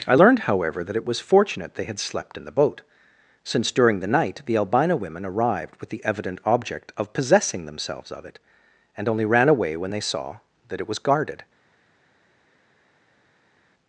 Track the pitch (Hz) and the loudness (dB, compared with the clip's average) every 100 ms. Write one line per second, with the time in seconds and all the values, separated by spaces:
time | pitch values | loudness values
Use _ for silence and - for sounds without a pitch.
0 | - 131 202 254 156 98 80 90 87 107 | 4 8 8 6 2 0 0 -4 -4 -4
1 | 123 117 - 190 208 - 80 - 95 101 | -4 -6 4 4 4 -4 -10 -10 -8 -8
2 | - 90 - - 76 78 143 - _ _ | -6 -8 -8 -14 -6 0 0 0 _ _
3 | _ _ _ _ - 127 107 - 120 101 | _ _ _ _ -4 -2 0 2 4 2
4 | 95 139 117 - - 110 98 120 165 156 | 0 -2 -2 -8 -2 -2 2 0 0 -2
5 | 90 82 98 95 120 92 76 _ - 113 | -6 -10 -8 -2 -2 -2 -8 _ -12 -6
6 | 113 101 95 90 107 120 113 73 - - | -4 -4 -6 -4 0 0 -2 -12 -12 -8
7 | 104 - 127 196 - 95 76 78 - 69 | -6 -4 2 2 2 -8 -10 -10 -10 -10
8 | - 69 - - _ _ _ _ _ - | -12 -14 -14 -20 _ _ _ _ _ -4
9 | 104 110 107 117 135 139 82 82 92 104 | -2 0 2 4 6 4 2 -4 -6 -6
10 | - 80 67 - _ _ _ 92 95 107 | -6 -6 -8 -14 _ _ _ -10 -6 -4
11 | - 147 131 73 - _ _ _ _ _ | 0 0 0 -10 -20 _ _ _ _ _
12 | _ _ _ _ _ _ _ _ _ _ | _ _ _ _ _ _ _ _ _ _
13 | _ _ _ _ _ _ _ _ | _ _ _ _ _ _ _ _